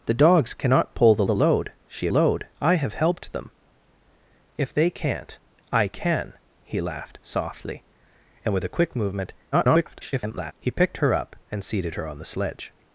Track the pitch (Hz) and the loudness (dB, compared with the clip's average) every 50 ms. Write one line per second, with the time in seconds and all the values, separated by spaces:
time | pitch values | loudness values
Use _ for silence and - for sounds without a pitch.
0 | _ - 117 117 143 165 185 170 123 - - - - 123 127 151 - - _ - | _ -2 4 6 6 6 8 6 4 0 -4 -2 2 2 4 2 2 0 _ 6
1 | 123 113 107 101 101 104 107 95 135 170 120 90 85 - - _ _ _ - - | 6 6 6 6 4 2 2 2 4 4 2 2 0 -4 -12 _ _ _ -10 -4
2 | 90 85 98 139 165 139 82 85 - - _ _ 139 156 180 160 143 107 - - | -2 0 2 2 2 2 0 -2 -6 -12 _ _ 0 0 0 0 0 -4 -2 -2
3 | 160 170 175 - - - - 64 - - _ _ _ _ _ _ _ _ _ _ | -2 -2 -2 -4 -10 -10 -10 -10 -10 -10 _ _ _ _ _ _ _ _ _ _
4 | _ _ _ _ _ _ _ _ _ _ _ - 143 - - 151 165 175 - - | _ _ _ _ _ _ _ _ _ _ _ -4 -4 -2 0 0 0 0 -2 -2
5 | - 147 101 69 - - - - _ _ _ _ _ _ - 117 107 98 - - | -4 -2 -2 -4 -8 -14 -18 -20 _ _ _ _ _ _ 0 0 0 0 -4 -4
6 | - 131 131 110 64 - - - _ _ _ _ _ - - 95 85 87 78 71 | -2 -2 -2 -2 -4 -8 -14 -20 _ _ _ _ _ -6 -4 -4 -4 -4 -6 -8
7 | - - - - _ - - 95 82 82 - - - 82 73 - _ _ _ _ | -12 -14 -18 -18 _ -4 -4 -4 -4 -4 -10 -10 -10 -10 -10 -10 _ _ _ _
8 | _ _ _ _ _ _ _ _ _ 110 98 95 85 92 - - 170 - - 127 | _ _ _ _ _ _ _ _ _ -2 0 0 -2 -2 0 -2 -2 0 0 -4
9 | 107 98 92 101 92 - - - _ _ - 160 - 120 147 170 160 - - - | -4 -2 -2 -4 -6 -8 -10 -20 _ _ -2 2 4 4 4 2 2 -2 -12 -18
10 | - - - 127 - - - - 80 78 - _ - 123 - - 180 - - - | -10 -6 -6 -4 -4 -6 -6 -6 -8 -8 -10 _ -6 -6 0 0 0 0 0 -2
11 | 147 131 98 78 - _ - - _ _ 107 104 95 - - 98 85 85 80 87 | 0 0 0 0 -2 _ -14 -20 _ _ -8 -6 -4 -4 -4 -2 -4 -4 -6 -6
12 | 80 78 73 71 - - - 95 101 85 - - - - _ _ _ _ | -8 -8 -8 -8 -8 -6 -4 -4 -4 -4 -6 -10 -16 -18 _ _ _ _